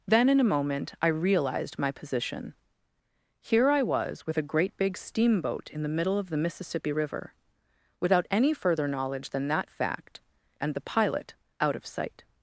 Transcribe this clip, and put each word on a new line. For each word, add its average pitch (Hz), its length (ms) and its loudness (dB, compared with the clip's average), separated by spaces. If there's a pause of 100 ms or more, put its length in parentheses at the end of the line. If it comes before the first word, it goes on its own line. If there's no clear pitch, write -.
Then 233 220 6
in 277 100 6
a 269 40 4
moment 143 580 0
I 170 60 2
realized 160 720 0
my 143 120 0
position. - 640 -6 (840)
Here 240 300 2
I 285 140 2
was 143 440 -2
with 160 100 -2
a 156 60 2
great 156 340 0
big 190 200 0
steamboat 214 760 0
in 151 120 -4
the 151 60 -2
middle 170 280 0
of 190 120 -4
the 160 80 -2
Mississippi 160 540 -4
River, 151 440 -4 (680)
without 180 300 4
any 254 240 2
further 156 340 0
knowledge 135 420 -4
than 139 180 -2
that 156 220 -2
fact, - 520 -6 (380)
and - 160 -2
the - 60 -4
pilot - 540 -2 (260)
out 147 140 2
of - 120 -10
sight. - 360 -8 (200)